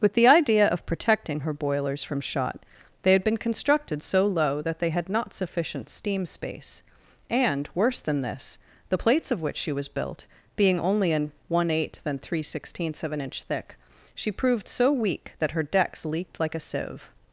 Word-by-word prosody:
With 205 -2 +4
the 235 +1 +8
idea 240 -8 +8
of 175 - -1
protecting 165 -5 +1
her 155 +1 -2
boilers 140 -1 -1
from 140 +1 -4
shot, 135 -2 -2 0.5
they 190 - +6
had 190 0 +5
been 220 +2 +2
constructed 230 - +1
so 190 +4 +3
low 155 -7 +1
that 165 0 -3
they 170 - +1
had 175 +2 -2
not 225 +4 -1
sufficient 175 -3 -4
steam 195 -3 -2
space, - - -3 0.5
and, 230 - +1
worse 235 +8 +2
than 145 -2 -1
this, 130 +2 -5 0.3
the 185 - +2
plates 250 - +2
of 185 -9 -2
which 150 - -3
she 150 - -1
was 140 0 -3
built, - - -6 0.3
being 190 -4 +4
only 190 0 +2
an 150 -1 0 0.2
one 170 0 +2
eighth 155 -1 -2
and 140 -2 -3
three 165 -2 -3
sixteenths 155 +1 -4
of 155 - -3
an 150 -1 -3
inch 135 -2 -5
thick, - - -5 0.4
she 215 - -2
proved 240 -1 0
so 255 +3 +4
weak 220 -9 -2
that 155 - +1
her 160 -1 -1
decks 185 +1 +1
leaked 160 +3 -5
like 160 0 -1
a 165 - -3
sieve. - - -4
170 Hz, 195 wpm, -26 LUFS, 150-210 Hz, 0.5 s, the